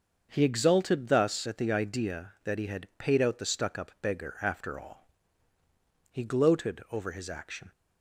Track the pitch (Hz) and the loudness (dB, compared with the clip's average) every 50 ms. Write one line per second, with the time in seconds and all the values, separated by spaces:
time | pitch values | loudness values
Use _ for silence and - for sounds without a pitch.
0 | _ _ _ _ _ _ - 147 147 139 120 113 120 165 180 190 185 - 180 147 | _ _ _ _ _ _ 2 2 2 2 2 4 4 6 6 6 4 2 -2 -2
1 | 123 117 139 120 104 107 - - - 117 110 - 123 113 110 107 107 104 104 123 | 2 4 4 4 4 4 0 -6 -6 -8 -4 -2 0 0 2 0 0 -2 -2 -4
2 | 117 98 87 82 90 98 _ _ _ 104 104 104 107 101 101 95 90 _ _ _ | -4 -2 -4 -6 -10 -14 _ _ _ -4 -4 -4 -4 -6 -6 -8 -10 _ _ _
3 | - 143 139 131 131 120 113 - 104 - - - 117 101 - 101 87 - _ _ | 0 2 4 4 4 2 2 -2 -4 -6 -2 -2 -4 -4 -4 -6 -10 -10 _ _
4 | - 107 98 85 87 73 - - 104 101 87 - - 92 69 67 - - - _ | -4 -4 -4 -4 -8 -12 -10 -4 -2 -2 -2 -2 -8 -10 -10 -10 -12 -14 -18 _
5 | _ _ _ _ _ _ _ _ _ _ _ _ _ _ _ _ _ _ _ _ | _ _ _ _ _ _ _ _ _ _ _ _ _ _ _ _ _ _ _ _
6 | _ _ _ 131 120 110 131 127 139 160 165 160 - 110 87 - - _ - 110 | _ _ _ -8 -6 -2 2 4 6 6 6 4 0 -6 -6 -6 -12 _ -8 -6
7 | 92 95 90 98 90 92 85 73 - - - - - 95 _ _ _ _ _ _ | -6 -6 -8 -8 -10 -10 -10 -12 -12 -14 -14 -14 -14 -20 _ _ _ _ _ _